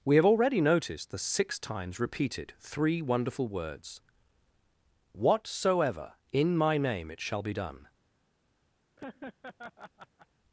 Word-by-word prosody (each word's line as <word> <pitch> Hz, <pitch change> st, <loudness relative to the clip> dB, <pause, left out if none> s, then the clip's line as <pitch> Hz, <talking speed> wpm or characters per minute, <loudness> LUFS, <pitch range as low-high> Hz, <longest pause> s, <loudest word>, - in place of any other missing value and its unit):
We 140 Hz, +1 st, +5 dB
have 155 Hz, -, +8 dB
already 225 Hz, +1 st, +5 dB
noticed 150 Hz, -, +1 dB
the -, -, -7 dB
six -, -, -1 dB
times 90 Hz, -3 st, -8 dB
repeated 120 Hz, +2 st, -4 dB
three 155 Hz, +3 st, -1 dB
wonderful 125 Hz, 0 st, -1 dB
words 85 Hz, -7 st, -9 dB, 1.1 s
Whatsoever 180 Hz, -, +1 dB, 0.2 s
In 160 Hz, +6 st, +2 dB
My 155 Hz, -1 st, +3 dB
Name 105 Hz, -, -3 dB
It 80 Hz, -, -14 dB
shall 105 Hz, -3 st, -4 dB
be 105 Hz, -1 st, -4 dB
done. 90 Hz, -8 st, -8 dB
135 Hz, 110 wpm, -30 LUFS, 105-160 Hz, 1.1 s, have